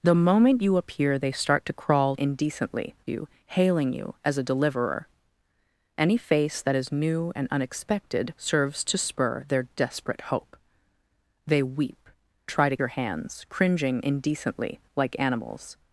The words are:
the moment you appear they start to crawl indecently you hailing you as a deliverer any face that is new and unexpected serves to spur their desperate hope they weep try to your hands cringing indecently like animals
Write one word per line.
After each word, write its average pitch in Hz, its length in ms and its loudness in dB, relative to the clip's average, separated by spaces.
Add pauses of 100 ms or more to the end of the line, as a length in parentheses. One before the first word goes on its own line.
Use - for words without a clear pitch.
the 170 120 6
moment 214 480 6
you 196 140 4
appear 143 420 0
they 135 120 0
start - 340 2
to - 80 -4
crawl 139 440 2
indecently 139 760 -2 (120)
you - 200 -6 (200)
hailing 175 440 2
you - 320 -8
as 139 140 2
a 135 60 -2
deliverer 131 640 0 (920)
any 170 180 4
face 151 460 0
that 135 140 0
is 131 180 -2
new 160 420 -2
and 135 160 -4
unexpected 139 880 -4
serves 143 480 0
to - 100 -2
spur - 540 -2
their 131 140 2 (120)
desperate - 460 -4
hope - 340 -6 (920)
they 151 160 2
weep 135 460 -4 (400)
try 143 200 2
to 135 100 0
your 131 100 0
hands 104 640 -6
cringing 147 520 2
indecently 139 760 -4 (160)
like 135 240 0
animals 123 560 -4 (160)